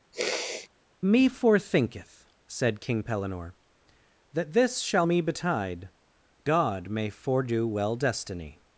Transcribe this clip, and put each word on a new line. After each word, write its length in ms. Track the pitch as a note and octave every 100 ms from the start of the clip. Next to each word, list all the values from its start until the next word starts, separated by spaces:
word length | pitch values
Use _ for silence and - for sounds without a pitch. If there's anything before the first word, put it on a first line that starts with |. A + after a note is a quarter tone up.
| _ - - - - - - _ _ _
Me 240 | F#3+ A#3 C4
forthinketh, 1000 | - A#3 G3+ - E3 A2+ - - - _ _ _
said 320 | - B2 G#2
King 240 | - A2+
Pellinore, 480 | G#2 G#2+ G2 F#2 F2 - _ _ _ _ _ _ _
that 220 | D3+ D#3
this 240 | F#3+ B3+ -
shall 280 | - G3
me 160 | E3+ F3
betide, 720 | E3 D#3 F3 C3+ F#2+ F2 F#2 _ _ _ _ _
God 460 | - D#3+ C#3 F#2+ F2+
may 220 | A2 G#2+
fordo 560 | - - C3 B2+ A#2 A#2
well 280 | G#2 G#2 A#2+
destiny. 680 | C3+ A2 - F2 D#2 - _